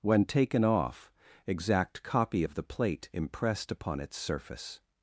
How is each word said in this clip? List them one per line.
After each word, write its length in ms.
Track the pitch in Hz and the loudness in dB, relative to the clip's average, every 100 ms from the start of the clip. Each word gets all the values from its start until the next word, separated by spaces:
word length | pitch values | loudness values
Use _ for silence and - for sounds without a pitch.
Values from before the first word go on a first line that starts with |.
When 240 | 101 107 | 6 4
taken 380 | 101 143 131 120 | 6 2 2 4
off, 480 | 110 107 64 - - _ - - | 4 2 0 -8 -20 _ -20 -14
exact 560 | - 90 92 95 90 - | -6 -4 2 2 2 -6
copy 420 | - 127 117 98 | -2 0 0 0
of 140 | 80 | -2
the 80 | - | -4
plate 460 | - - 113 78 - | -10 -2 -2 -2 -8
impressed 580 | 90 76 - 113 107 - | -6 -6 -2 -4 -4 -6
upon 280 | - - 71 | -8 -6 -6
its 180 | 69 - | -8 -10
surface. 640 | - 76 - 62 - - _ _ | -6 -6 -6 -14 -14 -18 _ _